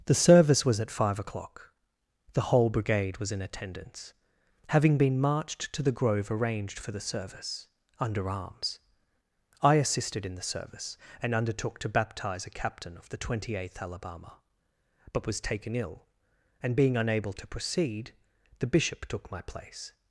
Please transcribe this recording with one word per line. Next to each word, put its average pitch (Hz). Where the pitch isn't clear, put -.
The 143
service 165
was 117
at 113
five 104
o'clock. -
The -
whole 117
brigade 101
was 101
in 101
attendance, -
having 151
been 131
marched 147
to 147
the 135
grove 107
arranged 110
for -
the 101
service, -
under 104
arms. 95
I 147
assisted 123
in 92
the 90
service -
and 117
undertook 113
to 117
baptize 104
a -
captain -
of -
the -
Twenty 110
eighth 92
Alabama, 90
but -
was 110
taken 110
ill, 104
and 123
being 131
unable 110
to -
proceed, 113
the 131
Bishop -
took -
my 90
place. -